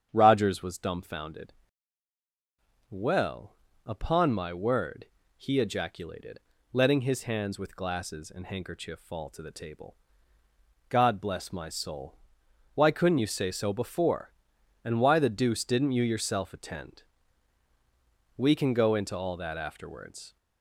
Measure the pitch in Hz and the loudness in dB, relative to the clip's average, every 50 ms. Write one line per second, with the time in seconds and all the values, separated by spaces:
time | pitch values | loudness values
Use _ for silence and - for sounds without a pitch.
0 | _ _ - 110 110 110 110 101 104 98 92 - - 92 90 - - 98 90 87 | _ _ 4 10 10 10 10 10 6 2 2 0 -6 -8 -8 -4 -4 -4 -4 -4
1 | 90 - 90 76 78 78 80 - - - _ _ _ _ _ _ _ _ _ _ | -6 -8 -10 -10 -10 -10 -12 -14 -18 -18 _ _ _ _ _ _ _ _ _ _
2 | _ _ _ _ _ _ _ _ _ _ _ _ _ _ _ _ _ _ 107 95 | _ _ _ _ _ _ _ _ _ _ _ _ _ _ _ _ _ _ -10 -4
3 | 101 139 185 175 110 80 64 60 - - _ _ _ _ _ _ _ 120 110 _ | -2 0 2 2 0 0 -4 -10 -16 -20 _ _ _ _ _ _ _ -12 -6 _
4 | - - 165 175 175 151 117 95 90 85 87 87 98 117 127 117 87 71 - - | -2 2 4 4 4 4 2 0 -2 -4 -6 -2 0 0 0 0 -2 -4 -8 -14
5 | - _ _ _ _ _ _ _ - - 135 135 117 101 - 98 85 85 - - | -18 _ _ _ _ _ _ _ -4 0 0 0 0 0 -2 -4 -4 -6 -8 -12
6 | 87 82 80 - - - - - _ _ _ _ _ _ - 123 131 131 147 143 | -12 -12 -12 -14 -16 -16 -18 -18 _ _ _ _ _ _ 2 2 4 4 4 2
7 | 123 135 131 - - - 113 107 101 101 95 - 98 - - - 92 90 90 87 | 2 0 -2 -2 -2 -4 -2 -2 -2 -4 -4 -6 -8 -12 -8 -8 -6 -4 -4 -4
8 | 87 - 80 78 78 - - 92 92 - 104 95 87 - 82 - - - 80 - | -6 -8 -12 -12 -14 -12 -12 -12 -10 -8 -8 -8 -8 -10 -12 -12 -12 -12 -12 -14
9 | - - - 82 78 69 - - 78 76 - - - 78 76 _ - - _ _ | -12 -10 -10 -10 -10 -10 -12 -14 -14 -14 -14 -14 -14 -14 -14 _ -18 -20 _ _
10 | _ _ _ _ _ _ _ _ _ _ _ _ _ _ _ _ _ _ - 123 | _ _ _ _ _ _ _ _ _ _ _ _ _ _ _ _ _ _ 4 4
11 | 123 120 107 92 98 101 92 87 - - - 87 80 80 - - - 90 78 69 | 4 4 2 0 -4 -4 -4 -4 -6 -8 -10 -10 -8 -8 -8 -8 -8 -8 -8 -10
12 | 67 - - - - _ _ _ _ _ _ _ _ _ _ - 147 156 147 - | -12 -14 -16 -20 -20 _ _ _ _ _ _ _ _ _ _ 4 4 4 4 4
13 | 175 170 175 135 110 104 - - 104 92 90 - - 101 101 110 113 - - - | 2 4 4 4 0 -2 -2 -4 -4 -4 -4 -4 -4 -2 -2 -2 -4 -4 -2 0
14 | 170 147 98 - - - _ _ _ _ _ _ _ _ _ _ _ 120 117 117 | 0 0 0 -2 -6 -16 _ _ _ _ _ _ _ _ _ _ _ -2 2 4
15 | 120 139 156 165 143 120 104 - 127 120 110 - - - 123 123 143 143 127 120 | 6 6 6 6 4 2 2 2 0 0 0 -2 -2 0 0 0 2 2 2 2
16 | 120 117 113 107 - - 110 98 92 - - - - - - 76 65 - - - | 2 0 0 -2 -2 -2 -2 -4 -4 -6 -10 -16 -12 -12 -12 -12 -12 -14 -18 -20
17 | _ _ _ _ _ _ _ _ _ _ _ _ _ _ _ _ _ _ _ _ | _ _ _ _ _ _ _ _ _ _ _ _ _ _ _ _ _ _ _ _
18 | _ _ _ _ _ _ _ - 120 143 151 - 151 135 120 117 113 110 110 107 | _ _ _ _ _ _ _ 0 2 2 4 4 2 0 2 4 4 4 4 2
19 | 98 - 104 90 92 92 90 85 87 80 80 82 78 78 - - - 80 78 60 | 0 -4 -6 -6 -4 -6 -6 -6 -6 -6 -6 -6 -8 -8 -10 -12 -16 -14 -14 -14
20 | - - - - - - _ _ _ _ _ _ | -16 -18 -18 -18 -20 -20 _ _ _ _ _ _